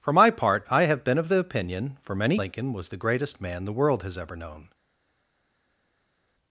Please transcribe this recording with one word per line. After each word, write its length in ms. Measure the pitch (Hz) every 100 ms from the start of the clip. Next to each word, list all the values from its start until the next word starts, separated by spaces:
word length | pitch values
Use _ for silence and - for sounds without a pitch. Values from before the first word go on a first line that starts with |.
For 120 | -
my 180 | 160 220
part, 340 | 214 110 98 -
I 140 | 131
have 180 | 165 151
been 160 | 127 139
of 100 | 165
the 80 | 190
opinion, 600 | 180 120 90 92 135 135
for 140 | -
many 200 | 98 110 196
Lincoln 360 | 95 110 135
was 180 | 104 85
the 140 | 92
greatest 380 | 113 123 143 -
man 240 | 92 87
the 80 | 98
world 300 | 107 147 120
has 160 | 95 90
ever 180 | 85 85
known. 320 | 82 78 80 _ _ _ _ _ _ _ _ _ _ _ _ _ _ _ _ _ _